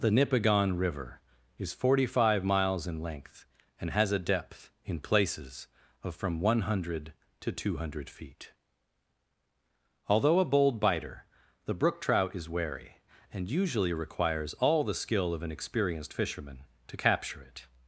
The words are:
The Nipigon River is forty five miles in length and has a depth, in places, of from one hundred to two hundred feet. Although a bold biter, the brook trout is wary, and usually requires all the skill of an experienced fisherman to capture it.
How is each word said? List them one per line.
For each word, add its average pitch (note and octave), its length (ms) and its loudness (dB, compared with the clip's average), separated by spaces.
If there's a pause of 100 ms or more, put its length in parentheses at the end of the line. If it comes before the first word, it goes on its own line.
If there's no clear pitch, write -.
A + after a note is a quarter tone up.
The A#2+ 80 4
Nipigon G#2 680 4
River C#2+ 420 -4 (380)
is F#2 160 -6
forty C3 320 2
five A2 360 2
miles F#2+ 440 2
in D#2+ 160 -4
length D#2 420 -10 (340)
and F2 120 -4
has G#2 200 2
a G2+ 60 2
depth, - 540 -4 (120)
in E2+ 160 -4
places, D#2 680 -2 (340)
of F2 140 -6
from E2+ 260 -2
one A2 200 4
hundred E2+ 520 -2 (280)
to A2+ 100 -2
two F#2 260 -2
hundred D2 320 -6
feet. - 420 -16 (1600)
Although C#3 320 4
a D#3+ 120 0
bold C#3 280 4
biter, E2 460 0 (400)
the G#2 100 -2
brook D#3 260 0
trout G2 340 2
is E2 140 -6
wary, D#2 480 -4 (340)
and F#2+ 200 -4
usually B2+ 420 0
requires D#2+ 640 -2
all D3+ 280 2
the G#2 120 -2
skill F#2 400 -2
of D#2+ 80 -6
an E2 80 -6
experienced E2+ 600 -4
fisherman C#2+ 500 -6 (240)
to - 100 -12
capture - 480 0
it. - 240 -16 (200)